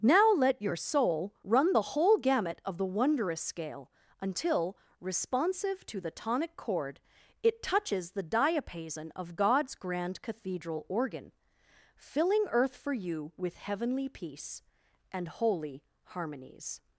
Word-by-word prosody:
Now 400 - +9
let 260 - +4
your 200 -4 0
soul 195 - +1
run 265 - +5
the 220 - +6
whole 320 - +5
gamut 250 - +1
of 190 -3 -5
the 195 - 0
wondrous 210 - +1
scale 150 -5 -6 0.3
Until, 195 - 0 0.2
responsive 360 - -1
to 200 - -5
the 165 -3 -6
tonic 295 +9 -2
chord, - - -3 0.4
It 455 0 +3
touches 200 - 0
the 195 - -3
diapason 170 - 0
of 175 -2 -9
God's 255 - +4
grand 180 0 -4
cathedral 180 -8 -6
organ, 245 +7 -2 0.6
Filling 390 +8 +2
earth 250 +2 +3
for 285 +2 -3
you 170 - -4
with 180 -1 -4
heavenly 240 +7 -2
peace - - -9 0.5
And 180 -3 -4
holy 160 -9 -1 0.2
harmonies. 150 -7 -8
205 Hz, 130 wpm, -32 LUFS, 175-275 Hz, 0.6 s, Now